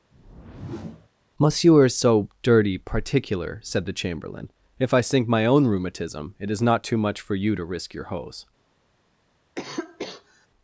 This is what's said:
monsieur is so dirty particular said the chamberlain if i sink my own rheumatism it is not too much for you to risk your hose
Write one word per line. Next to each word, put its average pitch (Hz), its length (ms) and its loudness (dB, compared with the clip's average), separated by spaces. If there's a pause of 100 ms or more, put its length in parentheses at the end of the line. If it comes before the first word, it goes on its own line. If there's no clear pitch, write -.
(1400)
monsieur 151 460 6
is 123 100 0
so 110 340 2 (120)
dirty 104 380 4
particular 107 840 -4
said 95 220 -4
the 92 80 -6
chamberlain 78 560 -8 (300)
if 131 120 0
i 127 100 4
sink 120 260 0
my 113 180 2
own 135 220 4
rheumatism 87 720 -4
it 101 100 -6
is 107 140 -2
not 117 200 2
too - 140 -2
much 104 240 -2
for - 140 -4
you 101 200 -2
to 90 80 -6
risk 85 300 -8
your - 120 -10
hose - 420 -12 (2250)